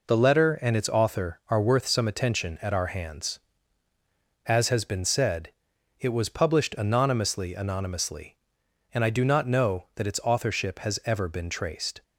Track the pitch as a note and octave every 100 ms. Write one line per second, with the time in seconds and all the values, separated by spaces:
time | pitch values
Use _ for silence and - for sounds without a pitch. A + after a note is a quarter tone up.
0 | - A2+ B2+ D3 D#3+ D3+ B2 A2+ - A2
1 | A2 - F2 - - A2 G#2+ C3 - -
2 | A2 - B2 A2+ F2+ E2 G#2 G2 F2 F#2
3 | E2 D2+ - - _ _ _ _ _ _
4 | _ _ _ _ - A#2 A#2 A#2+ - F#2+
5 | F2+ - B2 E2+ E2 _ _ _ _ _
6 | B2+ A#2 G#2+ - D#3+ D#3 - - G#2+ A#2+
7 | C#3 A#2+ G2+ - F2+ F#2 G2 F#2+ F#2+ F2+
8 | - D2+ - _ _ _ _ _ _ A#2+
9 | A2+ A2 C3 D3 B2 B2+ A#2 F#2 - -
10 | G2+ - A#2 A#2+ A2+ - F#2+ - G#2+ G#2+
11 | - G#2+ F2+ F2 E2+ - F2+ - - -
12 | _